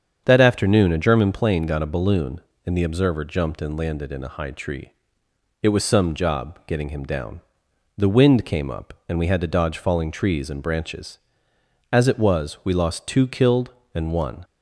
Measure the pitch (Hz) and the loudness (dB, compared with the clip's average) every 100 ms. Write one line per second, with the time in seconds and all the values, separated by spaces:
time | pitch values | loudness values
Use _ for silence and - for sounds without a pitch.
0 | _ _ - 127 127 - 98 107 92 80 | _ _ 2 6 6 4 2 4 4 2
1 | 113 113 98 95 113 90 80 78 76 87 | 2 4 2 0 0 0 0 -2 -2 -2
2 | 92 98 67 80 _ _ - 87 85 82 | 0 0 -2 -8 _ _ -4 -2 -2 0
3 | 95 76 76 92 80 78 76 76 80 76 | -2 -2 -6 -4 -4 -4 -8 -4 -4 -6
4 | 69 69 65 - 71 65 - 67 - _ | -8 -10 -10 -10 -10 -10 -10 -10 -12 _
5 | _ _ _ _ _ _ 107 104 - 107 | _ _ _ _ _ _ 0 0 2 2
6 | 90 76 87 71 65 - - 78 73 73 | 2 0 -2 -2 -8 -16 -8 -6 -6 -8
7 | 69 69 55 90 _ _ _ _ _ - | -8 -8 -8 -14 _ _ _ _ _ 0
8 | 101 110 143 123 - 80 69 53 - - | 4 6 6 6 2 -4 -4 -8 -14 -20
9 | - 85 85 92 85 87 82 80 95 87 | -6 -2 0 0 0 0 0 -2 -2 0
10 | 80 - 104 78 69 71 82 80 82 - | -2 -2 -2 -2 -4 -8 -4 -4 -6 -12
11 | 92 - _ _ _ _ _ _ _ 123 | -16 -20 _ _ _ _ _ _ _ 2
12 | 127 113 104 85 73 - 95 90 82 - | 4 2 2 2 -2 -6 -2 0 0 -4
13 | - 131 127 - 123 123 123 _ _ 85 | -2 0 0 2 2 2 -4 _ _ -6
14 | 80 82 69 87 87 _ | -2 -2 -4 -8 -20 _